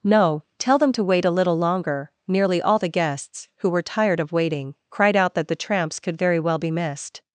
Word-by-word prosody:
No, 195 -8 +4
tell 265 +2 +3
them 295 -2 +3
to 225 -3 -1
wait 185 -1 +2
a 180 - +4
little 180 -1 +2
longer!" 165 -5 -2 0.2
Nearly 190 -2 +1
all 215 +4 +3
the 185 - -2
guests, 160 -5 -4
who 195 - 0
were 175 0 0
tired 200 -1 0
of 155 -2 -3
waiting, 155 -5 -2
cried 205 0 +3
out 185 -2 +3
that 165 -3 -1
the 165 - -2
tramps 170 -2 -2
could 180 -4 -6
very 175 -1 +2
well 165 0 0
be 165 0 -4
missed. 160 -4 -6
175 Hz, 220 wpm, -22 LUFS, 160-195 Hz, 0.2 s, No